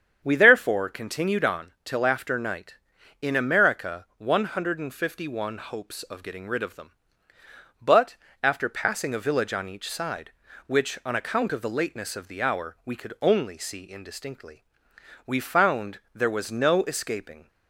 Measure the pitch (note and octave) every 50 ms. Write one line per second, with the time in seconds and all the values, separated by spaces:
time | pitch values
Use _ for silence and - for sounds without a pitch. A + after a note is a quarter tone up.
0 | _ _ _ _ _ C#3 C#3+ C#3 G#3 A#3 B3+ - - - G#2+ G2 F#2+ F#2+ - -
1 | A#2 G#2+ - - E3+ F#3+ G3+ G3+ E3+ A2+ F#2 E2 E2 F2+ _ _ _ - C3+ A#2+
2 | B2 B2+ C3 B2+ - - B2+ B2 A#2 A2 G2 E2+ F#2+ - - _ _ _ _ _
3 | - - _ _ - C#3 C#3 C3+ B2 B2+ D#3+ G3+ G#3 D#3+ A2+ - - F2+ E2+ F2
4 | - _ _ _ G#2+ A#2 D#3 G3 G#3+ E3 - F#3+ F3 F3 E3+ D#3 D#3 C3+ - -
5 | E3+ D#3+ - - E3+ D3+ B2 A2 G#2+ G#2+ A2 G2+ - - - A2 G2+ _ - -
6 | - _ F#2+ F2+ F2 F#2+ F2 F#2 F#2+ G2+ A#2+ A#2+ A2 F2+ - - D#2+ - _ _
7 | _ _ _ _ _ _ _ _ - - - - - _ _ _ A#2 B2+ D#3 A3
8 | B3+ - - _ _ - _ _ - C3+ C3+ - - E3+ - - - - - -
9 | - C#3+ B2 A2 G#2 C#3 D3+ C3 A2 G#2 G#2+ G2 F#2+ F#2+ F#2+ G2+ - - - -
10 | E3+ E3 A#2 E2+ D#2+ - _ _ _ _ - - _ - C3 C#3 C3+ - - -
11 | _ B2+ A#2+ A2+ - - - A#3 B3+ G#3 D#3 A#2 A2 A2 A2 C#3 E3+ - _ A#2
12 | G#2 - - G#2 F2+ - F2+ F#2 A#2+ C3+ A2+ F2+ E2+ E2 - _ _ B2 B2 -
13 | - A2 - _ - G3 A3 G#3 C3+ G2 F2 - - - - F#2+ F#2 G2 G2 G2
14 | F#2+ F2+ - - - C3+ C3 _ - D#2+ D#2 _ _ _ _ _ _ _ _ -
15 | - - - - _ - B2+ B2+ - - - E3+ G3 F#3+ D3+ A#2 G#2+ G2+ G2+ -
16 | _ _ _ A2 A#2+ A#2 G#2+ G#2+ G2+ - A2+ A#2 C3+ D3+ E3+ F#3 - - D3 -
17 | - - A#2 G2+ - - D#2 D2+ D2+ _ _ _ _